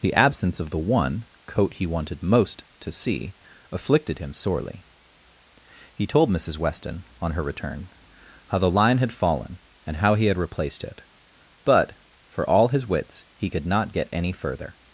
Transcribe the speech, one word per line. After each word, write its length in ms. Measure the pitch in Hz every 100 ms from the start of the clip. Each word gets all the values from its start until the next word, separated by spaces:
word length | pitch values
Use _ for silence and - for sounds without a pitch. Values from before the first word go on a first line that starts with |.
The 120 | 95
absence 440 | - 135 - 92 -
of 120 | 78
the 80 | 82
one 460 | 85 123 67 92 117 _
coat 300 | - - 95
he 100 | -
wanted 380 | 90 82 78 80
most 400 | 87 117 98 - _ _
to 120 | -
see 440 | - - 85 92 - - - -
afflicted 460 | 92 - 151 - -
him 160 | 73
sorely. 500 | - 101 80 - 92 - _ _ _ _ _ _ _ _ - -
He 140 | - 104
told 240 | 147 151
Missus 260 | 87 - 78
Weston, 460 | 80 - - 87 - -
on 120 | 85
her 100 | 78
return, 460 | 71 - 71 73 92 - - - - - -
how 100 | 95
the 140 | 90
line 260 | 95 110 127
had 140 | 127
fallen 480 | - 90 73 - 92 _ _
and 120 | - 76
how 180 | 104
he 100 | 107
had 120 | 107 90
replaced 460 | 85 - 76 -
it, 200 | - - - _ _ _ _ _
but 300 | - 113 73 - _ _ _
for 220 | - -
all 200 | 92 120
his 180 | 139 117
wits, 380 | 82 - - -
he 140 | _ 98
could 160 | -
not 280 | 80 101 104
get 160 | 92 -
any 200 | 85 87
further. 440 | 90 76 65 - - _